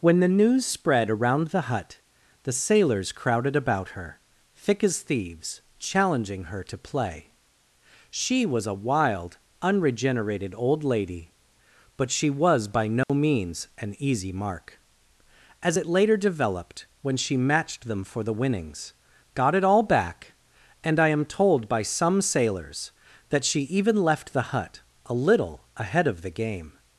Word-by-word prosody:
When 170 +1 +6
the 180 - +5
news 220 +7 +5
spread 115 - +2
around 125 +8 +1
the 180 -2 -1
hut 110 - -5 0.4
the 130 - -5
sailors 130 - +3
crowded 125 +4 -1
about 120 -10 0
her - - -13 0.4
thick 205 +1 -1
as 195 -6 +3
thieves, 90 - -5 0.2
challenging 120 - 0
her 90 +2 -9
to - - -12
play. - - -6 0.8
She 255 -1 +1
was 120 - -1
a 105 - -3
wild, 105 - 0 0.2
unregenerated 125 - 0
old 140 +6 0
lady, 90 - -3 0.6
but 135 -2 -1
she 145 +3 +2
was 145 -6 +3
by 110 +1 0
no 130 +5 0
means 135 - 0
an 105 -3 -8
easy 120 -10 -2
mark, 95 -2 -8 0.8
as 175 +1 +2
it 170 -1 0
later 215 +3 +6
developed 145 - -2 0.2
when 135 -1 -2
she 130 +2 0
matched 145 +1 +1
them 100 -4 -5
for 110 +3 -7
the 110 0 -2
winnings, 105 - -4 0.4
got - - +3
it 195 0 +4
all 205 +4 +7
back, 185 - 0 0.5
and 160 0 0
I 160 -1 +6
am 150 -1 +1
told 160 - +2
by 115 -3 0
some 170 - +2
sailors 100 - -1 0.4
that 145 -1 0
she 150 - +2
even 200 - +2
left 155 -3 0
the - - -1
hut - - -5 0.3
a - - -4
little 195 - +2
ahead 175 +3 +1
of 85 -6 -3
the 95 -1 -9
game. 90 -5 -6
130 Hz, 155 wpm, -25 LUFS, 105-170 Hz, 0.8 s, all